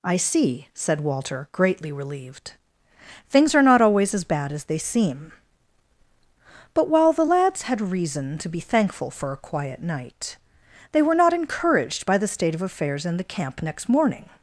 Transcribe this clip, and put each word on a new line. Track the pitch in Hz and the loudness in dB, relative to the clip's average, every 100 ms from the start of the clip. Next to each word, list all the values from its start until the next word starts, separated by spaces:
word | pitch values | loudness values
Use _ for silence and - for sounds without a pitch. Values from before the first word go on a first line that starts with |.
"I | - 175 | 0 -2
see," | - 330 220 123 - | 0 0 0 -2 -12
said | - - 151 | -8 -4 -2
Walter, | 147 135 - 131 - | -2 -4 -6 -10 -10
greatly | - 185 180 160 | 0 0 0 -8
relieved. | 143 139 143 127 131 - - _ _ _ _ - - _ | -10 -10 -12 -14 -18 -20 -20 _ _ _ _ -20 -20 _
"Things | 277 302 | 4 6
are | 302 | 6
not | 269 247 | 6 8
always | 220 202 196 | 6 4 2
as | 202 | -2
bad | 170 151 139 | -2 -2 -2
as | 147 | -8
they | - 160 | -4 -4
seem." | - 240 190 135 160 - _ _ _ _ _ _ _ _ _ _ _ - - | -2 0 0 -2 -14 -20 _ _ _ _ _ _ _ _ _ _ _ -20 -4
But | - 311 | 0 2
while | 320 320 | 4 4
the | 320 | 4
lads | 320 359 381 381 | 2 4 2 0
had | - 240 | -4 -2
reason | 196 185 170 143 135 160 | -2 -2 -2 -4 -6 -6
to | 175 | -6
be | 165 | -8
thankful | - 233 202 - 127 | -2 0 0 -2 -10
for | - 139 | -6 -8
a | 139 | -8
quiet | - 151 139 131 | -8 -6 -6 -8
night, | 165 147 123 _ - - _ _ _ - - | -8 -8 -10 _ -14 -14 _ _ _ -20 -2
they | 302 | 2
were | 302 | 2
not | 330 339 | 4 4
encouraged | 339 320 - 339 226 120 - - | 2 -4 -2 2 2 0 -6 0
by | 190 | 0
the | 202 | 0
state | - 170 | -2 -2
of | 160 | -2
affairs | 185 - 147 143 | -6 -4 -4 -4
in | 170 170 | -4 -4
the | |
camp | 190 - 135 - | -6 -6 -6 -6
next | 156 - - | -8 -6 0
morning. | 262 294 - - _ | 2 2 -2 -16 _